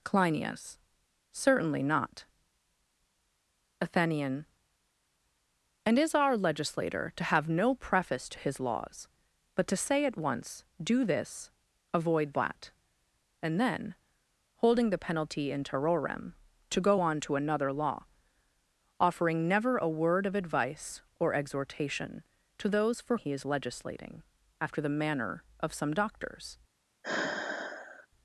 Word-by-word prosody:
CLEINIAS: 180 -6 +1 0.5
Certainly 205 - +3
not. 155 +3 0 1.5
ATHENIAN: 150 -5 0 1.4
And 225 +5 +6
is 315 +1 +3
our 280 -3 +6
legislator 155 -8 -1
to - - -4
have 160 -4 +3
no 185 +11 +3
preface 180 - 0
to - - -11
his 140 - -3
laws, 120 -4 -4 0.5
but 185 -2 +2
to 195 - +1
say 285 +6 +3
at 255 -7 -1
once 150 -4 -4 0.2
Do 245 +9 +3
this, - - -2 0.4
avoid 165 -4 +2
that 140 - -2 0.7
and 165 +1 0
then 255 - 0 0.6
holding 235 -1 +5
the 175 - +1
penalty 155 -4 -2
in 140 - -3
terrorem, 150 +4 -1 0.3
to - - +2
go 200 0 +5
on 160 -4 +1
to 145 - -1
another 145 -1 +1
law; 150 +2 -2 1.0
offering 170 -1 +3
never 220 +6 +4
a 165 - +1
word 165 +5 +2
of 200 0 -1
advice 155 -6 -2 0.2
or 170 - +2
exhortation 140 +1 -3 0.4
to 215 - -1
those 215 +3 +2
for 240 - 0
he 205 -11 -3
is 140 -1 -5
legislating, 135 -4 -6 0.4
after 160 - -2
the 150 - -1
manner 150 -4 -2 0.2
of 160 -1 -2
some 150 0 -2
doctors? 215 - -4
165 Hz, 120 wpm, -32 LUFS, 145-200 Hz, 1.5 s, And